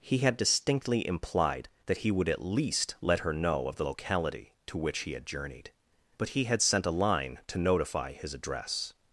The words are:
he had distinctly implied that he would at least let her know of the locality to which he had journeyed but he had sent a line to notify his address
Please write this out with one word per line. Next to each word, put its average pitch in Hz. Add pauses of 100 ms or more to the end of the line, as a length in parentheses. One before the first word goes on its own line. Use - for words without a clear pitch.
he 131
had 127
distinctly 120
implied 80 (160)
that 95
he 113
would 92
at 78
least 107
let 87
her 80
know 78
of 73
the 78
locality 80 (140)
to -
which 78
he 71
had 62
journeyed 69 (480)
but 110
he 135
had 117
sent -
a 90
line 82 (100)
to -
notify 82
his 73
address - (180)